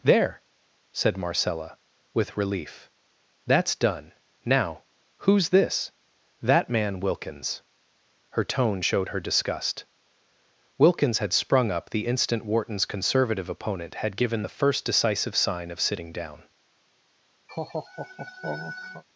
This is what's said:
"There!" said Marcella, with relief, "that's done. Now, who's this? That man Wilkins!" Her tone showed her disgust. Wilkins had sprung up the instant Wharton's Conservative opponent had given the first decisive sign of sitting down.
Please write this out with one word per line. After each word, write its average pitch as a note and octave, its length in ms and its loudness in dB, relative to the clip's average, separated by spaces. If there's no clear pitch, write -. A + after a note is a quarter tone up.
"There!" F3+ 380 6
said G#2 240 2
Marcella, F2 640 -4
with - 240 0
relief, G2 540 -4
"that's D3 300 2
done. E2+ 380 0
Now, A2 400 0
who's G3+ 300 4
this? - 420 2
That C3+ 300 2
man G#2 280 0
Wilkins!" E2 640 -4
Her A2+ 140 -2
tone G#2+ 380 0
showed F#2+ 300 0
her G2 120 -4
disgust. - 680 -4
Wilkins C#3+ 420 6
had G2+ 160 -2
sprung B2 380 2
up E2+ 180 -4
the G#2+ 160 -2
instant A#2+ 400 -2
Wharton's G#2+ 400 -2
Conservative G2+ 640 0
opponent F2+ 460 -6
had G#2 220 -4
given A2+ 260 0
the G#2 80 -6
first - 340 0
decisive G#2+ 540 0
sign F2 340 -2
of F2 80 -10
sitting E2+ 320 -4
down. D#2+ 340 -10